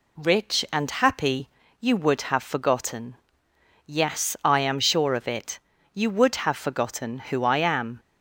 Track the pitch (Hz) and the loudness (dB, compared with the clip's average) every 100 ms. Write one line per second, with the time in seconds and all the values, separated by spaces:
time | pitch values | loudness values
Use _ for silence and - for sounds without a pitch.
0 | _ - 156 196 - - - 156 147 - | _ -4 2 2 2 -4 -2 -2 -2 2
1 | 262 - 143 131 135 _ _ _ 233 226 | 2 4 -2 -2 -6 _ _ _ 0 2
2 | 151 139 - 135 - 139 139 127 - 117 | 2 2 0 -2 -2 -2 0 0 -2 -10
3 | 120 123 _ _ _ _ _ _ - 151 | -12 -16 _ _ _ _ _ _ -8 0
4 | 156 - - - 151 143 135 139 135 170 | 0 0 -6 -2 2 2 2 0 2 2
5 | 147 123 120 117 - - _ _ _ 196 | 2 0 -2 -6 -8 -16 _ _ _ -4
6 | 220 196 254 - 160 139 147 131 120 - | -2 4 2 2 -2 -2 -4 -2 -4 -4
7 | 117 127 - 131 123 139 170 147 117 120 | -8 -8 -6 0 2 2 2 0 -4 -10
8 | _ _ | _ _